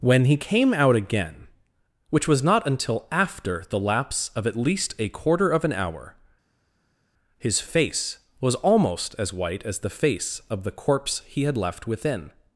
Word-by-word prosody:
When 130 0 +6
he 145 +3 +6
came 220 - +3
out 140 - +6
again, 100 -7 -3 0.6
which 155 +2 +2
was 145 -4 +4
not 210 +10 +4
until 130 -4 -1
after 100 - -1
the 105 - -1
lapse 105 +3 -1
of 115 0 -4
at 115 - -2
least 150 +12 0
a 110 -2 -2
quarter 170 - +2
of 160 0 +2
an 165 - +1
hour, 90 - -6 1.2
his - - +2
face - - 0 0.2
was 130 -1 +2
almost 190 - +2
as - - -3
white - - -5
as - - -4
the - - -5
face - - -1
of 100 -3 -5
the - - -4
corpse 140 -1 -1
he 140 - -4
had 145 -3 0
left 90 -1 -4
within. 110 - -4
130 Hz, 170 wpm, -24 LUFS, 105-160 Hz, 1.2 s, When